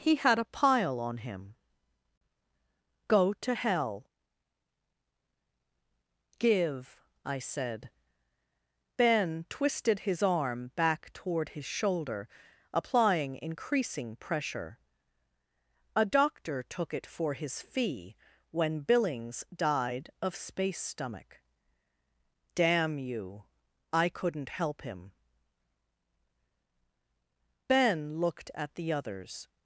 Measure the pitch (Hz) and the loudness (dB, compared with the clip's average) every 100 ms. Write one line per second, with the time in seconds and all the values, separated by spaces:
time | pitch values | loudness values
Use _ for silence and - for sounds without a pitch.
0 | 311 302 262 226 226 - 277 254 175 127 | 4 4 4 4 0 2 4 6 4 0
1 | 117 120 107 95 98 110 _ _ _ _ | -2 -4 -8 -10 -12 -20 _ _ _ _
2 | _ _ _ _ _ _ _ _ _ _ | _ _ _ _ _ _ _ _ _ _
3 | - 214 185 208 - 240 240 175 123 101 | 2 4 4 0 -4 -2 0 0 0 -4
4 | - _ _ _ _ _ _ _ _ _ | -12 _ _ _ _ _ _ _ _ _
5 | _ _ _ _ _ _ _ _ _ _ | _ _ _ _ _ _ _ _ _ _
6 | _ _ _ _ 240 202 165 135 127 - | _ _ _ _ 2 4 2 -2 -10 -20
7 | _ _ 143 135 - - 123 113 - _ | _ _ -6 -6 -6 -4 -4 -4 -10 _
8 | _ _ _ _ _ _ _ _ _ - | _ _ _ _ _ _ _ _ _ 2
9 | 240 220 175 160 165 - 277 - - 202 | 4 4 2 -2 -8 0 0 2 0 2
10 | 208 175 196 175 135 120 123 - 165 160 | 0 2 2 2 0 -4 -8 0 2 2
11 | - - 185 165 151 156 131 - 208 180 | -6 -10 -4 -2 -2 -8 -8 -2 0 0
12 | 139 104 104 - - _ _ - - 247 | -2 -6 -8 -16 -20 _ _ -4 2 4
13 | 220 175 139 135 160 165 - 277 240 - | 4 4 0 -4 -6 -8 -2 -2 0 -4
14 | 117 110 - 156 - 110 82 113 _ _ | -6 -8 -4 -4 -2 -6 -8 -12 _ _
15 | _ _ _ _ _ _ _ _ _ - | _ _ _ _ _ _ _ _ _ 0
16 | 190 277 294 - - 135 - - 165 143 | 4 4 4 0 -4 -4 -4 -6 -4 -4
17 | - - 160 127 143 - - 262 233 117 | -8 -4 -2 -2 -6 -8 -6 -2 -2 -4
18 | 87 - _ _ _ 165 156 156 143 240 | -10 -18 _ _ _ 0 0 0 2 4
19 | 226 120 117 - - 170 156 143 123 123 | 4 -4 -8 -12 -14 -2 2 2 0 -4
20 | - _ 185 - - - 190 180 - - | -8 _ -6 -4 -10 -4 -4 -4 -10 -8
21 | 131 98 - - _ _ _ _ _ _ | -8 -8 -14 -20 _ _ _ _ _ _
22 | _ _ _ _ _ - 165 170 160 147 | _ _ _ _ _ 2 4 4 2 -2
23 | 127 117 92 101 - _ _ _ _ 165 | -4 -6 -6 -12 -18 _ _ _ _ 2
24 | 175 - 175 151 135 - 180 190 135 92 | 2 0 -4 -2 -8 -2 -2 -2 -10 -10
25 | 92 _ _ _ _ _ _ _ _ _ | -14 _ _ _ _ _ _ _ _ _
26 | _ _ _ _ _ _ _ _ _ _ | _ _ _ _ _ _ _ _ _ _
27 | _ _ _ _ _ _ - 269 254 165 | _ _ _ _ _ _ 2 4 4 2
28 | 151 156 170 - - - 147 - 165 147 | -2 0 0 -2 -14 -8 -8 -6 -2 -2
29 | 127 95 90 - - _ | -2 -10 -10 -14 -16 _